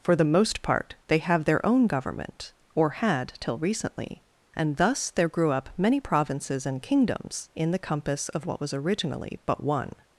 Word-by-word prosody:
For 175 Hz, -, +5 dB
the 165 Hz, -1 st, +4 dB
most 180 Hz, +9 st, +3 dB
part -, -, -1 dB
they 155 Hz, 0 st, +4 dB
have 170 Hz, -2 st, +1 dB
their 155 Hz, -1 st, +3 dB
own 240 Hz, +3 st, +6 dB
government, 135 Hz, -10 st, -6 dB, 0.2 s
or 155 Hz, -1 st, +1 dB
had 190 Hz, -, +1 dB
till 115 Hz, -, -4 dB
recently, 200 Hz, +8 st, -4 dB, 0.3 s
and 155 Hz, -3 st, -1 dB
thus 240 Hz, +11 st, +2 dB
there 175 Hz, -3 st, +2 dB
grew 160 Hz, -1 st, +2 dB
up 135 Hz, 0 st, -2 dB
many 225 Hz, +9 st, +4 dB
provinces 145 Hz, -, -1 dB
and 135 Hz, -2 st, -4 dB
kingdoms 275 Hz, -4 st, 0 dB
in 160 Hz, 0 st, -1 dB
the 185 Hz, 0 st, -2 dB
compass 145 Hz, -2 st, -3 dB
of 170 Hz, -3 st, -6 dB
what -, -, -5 dB
was 145 Hz, -, -4 dB
originally 160 Hz, +10 st, -3 dB
but -, -, -2 dB
one. -, -, -1 dB
160 Hz, 185 wpm, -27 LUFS, 145-190 Hz, 0.3 s, own